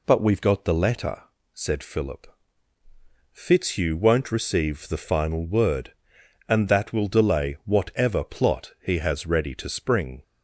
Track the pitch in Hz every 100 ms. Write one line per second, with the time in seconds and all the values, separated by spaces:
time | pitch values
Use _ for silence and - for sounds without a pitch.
0 | - 117 104 98 101 101 - 82 95 123
1 | - - - _ _ - - 73 - 82
2 | 67 65 - _ _ _ _ _ - -
3 | - _ _ - - 175 - - 82 80
4 | 110 123 135 113 - 92 78 73 - 78
5 | - 82 80 80 82 110 104 69 - _
6 | _ _ _ _ - 110 101 101 - 113
7 | 104 110 113 80 71 71 - 101 - -
8 | 127 101 - - 123 67 - _ - 87
9 | 80 73 80 82 73 65 69 - - 117
10 | 67 65 _ _